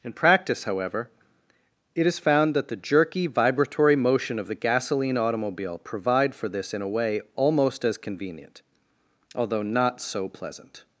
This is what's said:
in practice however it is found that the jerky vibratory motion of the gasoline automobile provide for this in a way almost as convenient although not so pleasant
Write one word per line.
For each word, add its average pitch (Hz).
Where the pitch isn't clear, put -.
in 120
practice 175
however 98
it 165
is 170
found 151
that 139
the 117
jerky 156
vibratory 135
motion 131
of 95
the 92
gasoline 127
automobile 107
provide 123
for -
this 95
in 104
a 98
way 107
almost 139
as 113
convenient 87
although 113
not 123
so 95
pleasant -